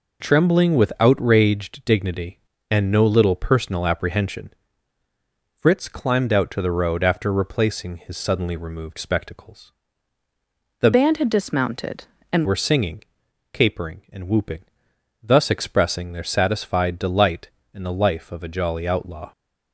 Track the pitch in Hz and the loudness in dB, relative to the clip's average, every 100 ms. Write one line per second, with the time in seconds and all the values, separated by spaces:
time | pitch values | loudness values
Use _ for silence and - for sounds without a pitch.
0 | _ _ - 147 175 170 175 151 104 - | _ _ 2 4 4 4 4 4 2 4
1 | 117 135 120 113 107 104 - - - 107 | 4 4 4 4 4 0 -6 -10 0 0
2 | 95 87 87 - _ _ _ 107 98 104 | 0 -6 -10 -12 _ _ _ 0 2 4
3 | 110 110 104 90 - 127 - 92 87 85 | 4 4 4 0 0 0 0 -4 -2 -2
4 | 90 101 98 - 98 _ _ _ _ _ | -2 -2 -4 -8 -14 _ _ _ _ _
5 | _ _ _ _ _ _ 156 190 - - | _ _ _ _ _ _ 2 2 -4 -8
6 | 135 127 127 104 90 - 90 87 85 85 | -2 0 2 2 2 -2 -2 0 0 2
7 | 90 90 104 98 95 - 110 - 90 87 | 0 0 0 0 -2 0 -2 -2 -10 -12
8 | - 90 - 92 87 82 82 82 80 - | -12 -8 -4 -2 -2 -6 -8 -10 -12 -14
9 | - 87 - - - - - _ _ _ | -4 -4 -4 -20 -20 -20 -20 _ _ _
10 | _ _ _ _ _ _ _ _ - 240 | _ _ _ _ _ _ _ _ 4 4
11 | 285 320 247 214 - 143 127 - - - | 4 2 0 0 -2 -2 -2 -6 -12 -12
12 | - _ _ 175 147 98 - 147 90 85 | -18 _ _ -2 0 -2 0 0 0 -8
13 | _ _ _ _ _ - 113 - 82 85 | _ _ _ _ _ 0 0 2 -10 -10
14 | _ 98 92 110 101 80 _ _ _ _ | _ -14 -2 -2 -2 -12 _ _ _ _
15 | _ _ 110 131 - 107 - - 85 - | _ _ 2 2 4 -6 0 0 0 -2
16 | 87 85 - - 95 104 - 92 90 87 | -8 -10 -4 -2 0 -2 -4 -2 -2 -2
17 | 95 92 101 82 - _ _ 98 92 90 | -2 2 0 0 -14 _ _ -12 -8 0
18 | 101 80 - 85 82 90 87 82 85 92 | 0 -2 -10 -12 -8 -4 -4 -4 -4 -4
19 | - 80 - _ _ _ _ | -4 -14 -16 _ _ _ _